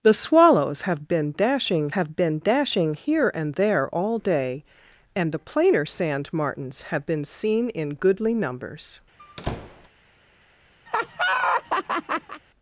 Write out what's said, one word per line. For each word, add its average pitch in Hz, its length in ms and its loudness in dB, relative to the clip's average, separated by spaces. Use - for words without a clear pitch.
The 214 120 8
swallows 226 640 4
have 151 260 -4
been 151 260 0
dashing 185 580 0
have 156 240 -4
been 160 240 0
dashing 202 560 2
here 294 400 0
and 151 200 -4
there 185 340 2
all 214 280 -2
day, 139 480 -2
and 165 180 0
the 160 60 -6
plainer 302 460 2
sand 147 480 -4
martins 139 560 -4
have 147 160 -4
been 151 200 -2
seen 220 440 -2
in 151 260 -6
goodly 196 380 0
numbers. 127 680 -6